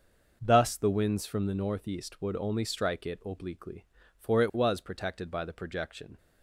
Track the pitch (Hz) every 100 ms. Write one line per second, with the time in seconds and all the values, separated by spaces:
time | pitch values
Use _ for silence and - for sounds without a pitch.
0 | _ _ _ _ 104 117 - - 107 101
1 | 107 104 - 107 98 98 98 104 - 90
2 | - - 101 95 104 110 110 - 95 87
3 | 85 85 98 90 92 82 - - _ _
4 | - _ - 113 117 117 120 95 - 92
5 | 95 - 87 85 82 - 87 87 80 -
6 | - - _ _